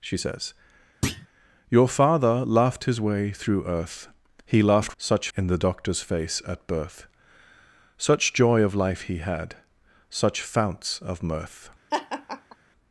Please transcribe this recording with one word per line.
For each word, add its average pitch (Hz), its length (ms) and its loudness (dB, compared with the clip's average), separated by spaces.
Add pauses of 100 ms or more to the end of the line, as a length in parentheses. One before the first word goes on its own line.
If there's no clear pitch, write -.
She - 160 -6
says: - 360 -6 (1160)
'Your 123 180 6
father 131 580 2
laughed 117 380 2
his 120 160 -2
way 104 320 -2
through 98 340 -2
earth: 85 420 -6 (360)
He 110 180 4
laughed 104 340 4
such - 400 -2
in 95 120 0
the 90 100 2
doctor's 90 420 -2
face 80 460 -4
at - 220 -10
birth, - 380 -6 (880)
Such - 360 2
joy 117 300 6
of 98 120 2
life 95 280 0
he 90 160 -6
had, 82 380 -6 (520)
such - 320 -2
founts - 600 -4
of - 220 -8
mirth. 80 460 -8 (1200)